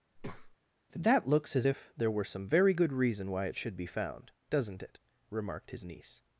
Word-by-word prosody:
"That - - +5
looks 150 +2 +2
as 130 +1 +4
if 135 +1 0
there 115 -1 +1
were 105 -1 -1
some 95 0 -6
very 190 - +6
good 170 -5 +2
reason 115 -7 0
why 95 0 -2
it - - -7
should 115 -5 -4
be 90 0 -7
found, - - -6 0.2
doesn't 110 -11 -1
it?" - - -14 0.3
remarked 110 -1 -6
his - - -8
niece. 85 -2 -14
110 Hz, 190 wpm, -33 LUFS, 95-135 Hz, 0.3 s, very